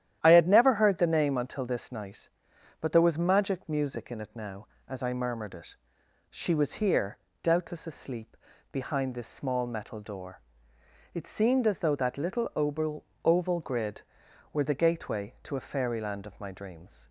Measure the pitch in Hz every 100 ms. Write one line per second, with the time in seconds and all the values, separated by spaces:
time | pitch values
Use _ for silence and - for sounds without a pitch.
0 | _ _ 160 170 165 208 254 202 214 180
1 | 165 160 147 135 123 - 123 120 - 117
2 | 101 104 - _ _ _ - _ 160 165
3 | 170 151 175 196 196 185 - 151 147 120
4 | - 110 107 117 104 98 - _ - 131
5 | 123 123 123 117 104 90 - - _ _
6 | _ _ _ - - 156 147 - 208 143
7 | 101 - _ _ - 175 175 170 - -
8 | - 120 110 _ _ - _ 135 123 143
9 | 131 123 117 - 135 127 123 117 - 107
10 | 104 98 92 - _ _ _ _ _ -
11 | _ 165 - - 220 262 220 190 160 143
12 | 127 139 165 240 233 - 147 147 156 151
13 | _ _ - 175 175 175 - 123 107 107
14 | _ _ - - _ 151 139 139 165 170
15 | - 107 101 - - 135 - 143 127 113
16 | 107 101 95 - 101 92 98 82 87 -
17 | -